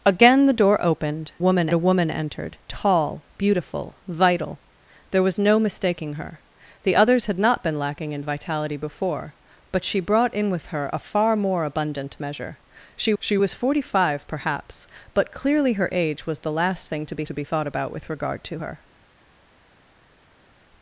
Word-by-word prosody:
Again 240 +8 +8
the 270 - +6
door 210 -3 +4
opened, 155 -2 -1
woman 180 -2 +3
a 170 - +5
woman 180 -1 +3
entered, 155 -1 -6
tall, 170 -7 0
beautiful, 200 -4 -1
vital. 175 -1 +1 0.5
There 190 -1 +4
was 185 0 +1
no 210 +1 +5
mistaking 175 -7 -2
her. 155 +1 -11 0.4
The 190 -2 +2
others 230 +1 +5
had 200 -3 -2
not 230 +4 +3
been 160 -3 -2
lacking 145 +1 -4
in 145 0 -7
vitality 150 0 -4
before, 150 +1 -5 0.3
but 185 -2 -1
she 200 - 0
brought 220 +6 +2
in 210 0 0
with 175 -4 -4
her 145 -4 -4
a - - -2
far 220 +1 +1
more 190 -5 0
abundant 145 -2 -4
measure. 145 -1 -8 0.4
She 220 - +2
she 205 - 0
was 195 -1 +2
forty 280 +3 0
five, 175 - 0
perhaps, 155 -3 -5 0.3
but - - +1
clearly 280 -2 +1
her 195 -4 0
age 160 -4 -1
was 160 -2 -4
the 155 - -5
last 175 +3 -1
thing 155 -1 -5
to - - -8
be 155 - -5
to 150 - -8
be 145 +1 -5
thought 155 +1 -2
about 145 - -4
with - - -12
regard - - -5
to - - -8
her. - - -9
175 Hz, 175 wpm, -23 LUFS, 150-205 Hz, 0.5 s, Again